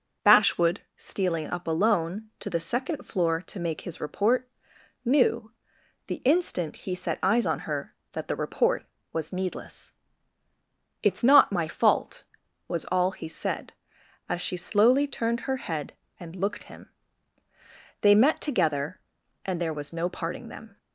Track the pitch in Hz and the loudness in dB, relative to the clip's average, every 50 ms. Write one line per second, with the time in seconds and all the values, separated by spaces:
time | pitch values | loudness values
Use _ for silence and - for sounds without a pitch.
0 | _ _ _ _ _ 202 220 214 202 - - - 175 165 185 - _ _ _ - | _ _ _ _ _ 6 6 6 4 0 0 2 0 0 0 -4 _ _ _ -4
1 | - - - - 185 180 170 165 156 - - - _ 165 160 160 196 226 214 170 | -2 -2 0 0 0 0 0 -2 -4 -4 -6 -4 _ -2 0 2 2 2 2 2
2 | 160 165 180 214 220 - _ _ - - - 165 - - - 262 262 - 320 - | 0 -4 -6 -8 -10 -12 _ _ -8 -4 -2 0 0 0 0 -2 -2 -4 -6 -6
3 | - - - 196 175 165 165 165 - - - 180 170 165 156 - - 196 156 - | -8 -6 -2 0 2 2 0 -2 -4 -8 -6 -4 -2 -2 -4 -4 -6 -8 -6 -6
4 | - 147 - - 202 220 247 262 - _ _ _ _ _ _ - - _ _ _ | -8 -8 -4 0 2 2 2 2 -2 _ _ _ _ _ _ -20 -20 _ _ _
5 | _ 240 269 302 226 147 - - - 220 _ _ _ _ _ _ _ _ _ _ | _ 0 4 4 4 2 2 -4 -10 -16 _ _ _ _ _ _ _ _ _ _
6 | _ - 185 - _ 254 320 359 349 - - 190 165 156 - - - 196 180 - | _ -8 -8 0 _ 2 2 4 2 0 0 -2 -4 -4 -8 -10 -6 -4 -2 -2
7 | - 175 - - - 190 220 240 220 175 151 135 - - 151 139 143 - _ _ | 0 -2 -2 -2 0 0 2 2 2 0 -2 -4 -4 -4 -4 -4 -6 -10 _ _
8 | _ _ - 160 156 - 151 - 151 - - - 247 196 120 - - _ _ _ | _ _ -8 -8 -4 -4 -4 -4 -4 -6 0 2 2 2 2 0 -6 _ _ _
9 | _ _ - 165 151 - - 180 190 180 - 131 - - - - - - _ _ | _ _ -6 -4 -4 -2 -2 -2 -2 -4 -4 -6 -10 -8 -8 -6 -8 -8 _ _
10 | _ _ _ _ _ _ _ _ _ _ _ _ _ _ _ _ _ _ _ _ | _ _ _ _ _ _ _ _ _ _ _ _ _ _ _ _ _ _ _ _
11 | - 202 - - - 247 285 285 - - 202 180 160 160 - - 247 214 156 - | -2 0 0 2 2 6 6 6 4 4 -2 -2 -2 -4 -2 2 4 4 4 2
12 | - _ - - - _ _ _ _ _ _ _ _ _ 180 160 - - - 185 | -2 _ -12 -12 -12 _ _ _ _ _ _ _ _ _ -6 -6 -4 -2 0 0
13 | 180 190 190 - 165 160 - - - 196 165 - - - _ _ _ _ _ _ | 0 0 -2 -6 -6 -4 -2 -2 0 -2 -4 -4 -8 -16 _ _ _ _ _ _
14 | _ _ _ _ _ - 180 170 - - 180 175 - - - 202 214 240 254 277 | _ _ _ _ _ -6 -4 -4 -2 -4 -2 -2 -2 0 4 4 6 6 4 4
15 | 294 277 - - 233 226 233 233 - - 262 262 - - 165 151 - - _ _ | 0 -2 -4 -4 -2 -2 -2 -2 -2 -4 -4 -4 -4 -4 -4 -4 -4 -8 _ _
16 | _ _ _ _ 180 165 160 190 185 208 - - - - - 82 - _ _ _ | _ _ _ _ -12 -10 -4 -2 -2 -2 -2 -4 -14 -14 -16 -16 -16 _ _ _
17 | _ _ _ _ _ _ _ _ _ _ _ _ _ - - - - - _ _ | _ _ _ _ _ _ _ _ _ _ _ _ _ -20 -20 -20 -20 -20 _ _
18 | - 202 202 208 233 302 311 - - - 240 196 170 156 - 143 139 165 185 _ | 4 6 6 8 6 4 2 0 -4 -2 2 2 2 2 0 -2 -4 -6 -8 _
19 | _ _ _ _ _ _ _ _ _ - 180 165 170 165 156 151 143 - 165 165 | _ _ _ _ _ _ _ _ _ -4 -2 -2 -2 -2 -2 -2 -4 -4 -2 -2
20 | 170 180 - - 175 165 - - - - - 78 73 - - _ _ _ | -2 -4 -2 -4 -6 -6 -6 -6 -10 -10 -12 -12 -14 -16 -20 _ _ _